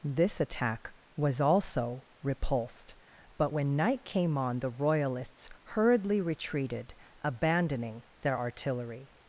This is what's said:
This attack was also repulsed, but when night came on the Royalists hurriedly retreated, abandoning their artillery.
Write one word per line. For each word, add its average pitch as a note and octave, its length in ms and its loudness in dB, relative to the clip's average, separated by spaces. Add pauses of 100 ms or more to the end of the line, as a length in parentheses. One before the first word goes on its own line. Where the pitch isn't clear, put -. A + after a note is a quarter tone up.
This D3+ 360 0
attack A#2+ 520 -2 (240)
was C#3+ 260 0
also C3+ 600 2 (200)
repulsed, - 720 -2 (420)
but D3 160 2
when C#3+ 240 2
night G3+ 300 2
came E3+ 320 2
on B2+ 220 0
the C3 100 -2
Royalists C3+ 800 -2 (140)
hurriedly G#3+ 580 2
retreated, C#3 720 -4 (300)
abandoning C#3 800 0 (180)
their C3+ 180 0
artillery. B2 760 -4 (180)